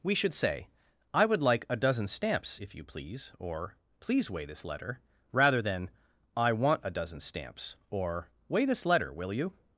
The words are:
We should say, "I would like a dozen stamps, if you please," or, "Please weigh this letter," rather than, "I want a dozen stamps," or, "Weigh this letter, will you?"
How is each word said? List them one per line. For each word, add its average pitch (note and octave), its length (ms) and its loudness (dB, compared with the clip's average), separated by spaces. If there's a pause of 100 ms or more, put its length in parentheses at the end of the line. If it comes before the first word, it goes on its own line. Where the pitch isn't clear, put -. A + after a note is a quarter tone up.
We G3 120 2
should F#3+ 180 0
say, D2+ 340 0 (460)
"I F3+ 120 6
would A3 180 2
like A#2+ 260 4
a B2+ 60 2
dozen A#2 320 2
stamps, - 540 -2
if G2 140 -12
you D#2+ 80 -10
please," D#2+ 560 -10
or, F2 380 -6 (220)
"Please B3 320 0
weigh D#2+ 140 -4
this D2+ 180 -8
letter," F2+ 380 -6 (320)
rather C3 280 6
than, F#2 300 -2 (460)
"I A#2 160 4
want C3 320 2
a F#2+ 60 -2
dozen E2 280 -6
stamps," - 560 -10 (160)
or, F2 380 -4 (180)
"Weigh G#3 180 2
this C4 200 0
letter, C#3 280 4
will F2+ 200 -4
you?" D#3 200 -2 (240)